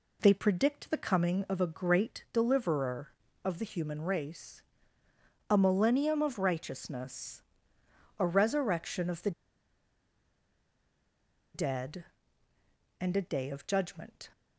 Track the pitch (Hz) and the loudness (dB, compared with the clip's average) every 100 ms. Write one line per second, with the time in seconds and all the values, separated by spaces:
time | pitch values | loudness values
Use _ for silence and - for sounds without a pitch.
0 | _ _ 202 196 214 180 285 - - - | _ _ 6 6 2 4 2 0 -8 -6
1 | - 180 170 185 - 180 175 160 180 175 | 0 0 2 0 -2 -2 -2 -2 2 2
2 | 220 - - 233 233 269 196 147 131 127 | 2 -6 -4 -2 2 0 2 0 0 -4
3 | 143 _ _ _ 190 170 214 175 151 151 | -10 _ _ _ -8 -6 -6 -4 -4 -4
4 | 165 190 143 170 - - _ _ _ _ | -2 -4 -4 -10 -18 -20 _ _ _ _
5 | _ _ _ _ _ 202 190 185 220 254 | _ _ _ _ _ 4 4 4 2 2
6 | 302 311 294 240 190 170 - 135 - 131 | 0 0 -2 0 -2 -2 -6 -10 -10 -10
7 | 131 - - - _ _ _ _ _ _ | -10 -12 -14 -16 _ _ _ _ _ _
8 | _ - 175 185 226 294 247 170 - - | _ -2 2 4 4 2 0 -2 -4 -4
9 | 175 170 202 - _ _ _ _ _ _ | -2 -2 -4 -4 _ _ _ _ _ _
10 | _ _ _ _ _ _ _ _ _ _ | _ _ _ _ _ _ _ _ _ _
11 | _ _ _ _ _ - 143 131 131 175 | _ _ _ _ _ -4 -2 -2 -6 -10
12 | - _ _ _ _ _ _ _ _ _ | -16 _ _ _ _ _ _ _ _ _
13 | 180 190 180 143 131 143 - 196 185 - | 0 0 0 -2 -2 -8 -2 -2 -2 -10
14 | - _ - _ _ | -16 _ -20 _ _